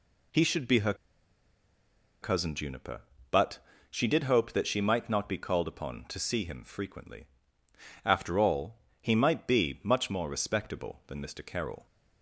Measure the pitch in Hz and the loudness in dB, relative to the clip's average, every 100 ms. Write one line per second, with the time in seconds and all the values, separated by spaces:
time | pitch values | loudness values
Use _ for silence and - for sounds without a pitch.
0 | _ _ _ - 160 170 123 120 104 98 | _ _ _ 2 2 0 2 4 4 -2
1 | _ _ _ _ _ _ _ _ _ _ | _ _ _ _ _ _ _ _ _ _
2 | _ _ - 92 82 73 73 65 - 57 | _ _ -2 -2 0 -4 -6 -8 -12 -12
3 | _ - - 92 - - _ - _ - | _ -20 2 2 2 -4 _ -20 _ -2
4 | 113 156 131 123 113 101 - 104 101 117 | 0 2 4 2 4 -2 -2 0 2 0
5 | - 104 - 92 - 90 80 - 69 57 | 2 -2 -2 -6 0 0 0 -6 -8 -8
6 | 57 - - 117 85 65 - - 98 - | -10 -8 -4 -4 -4 -10 -12 -8 -8 -10
7 | - 55 - _ _ _ _ _ - - | -14 -18 -18 _ _ _ _ _ -20 -6
8 | - 95 - 92 104 71 82 - _ _ | 2 2 2 2 4 2 -4 -12 _ _
9 | - 113 143 160 - 123 76 65 98 127 | 0 4 4 2 2 2 2 -2 0 2
10 | - 95 78 71 - 107 - - 58 - | 2 -4 -4 -6 -2 -2 -4 -8 -8 -12
11 | _ 71 71 - - 90 73 - _ _ | _ -10 -8 -10 -8 -6 -6 -8 _ _
12 | _ _ | _ _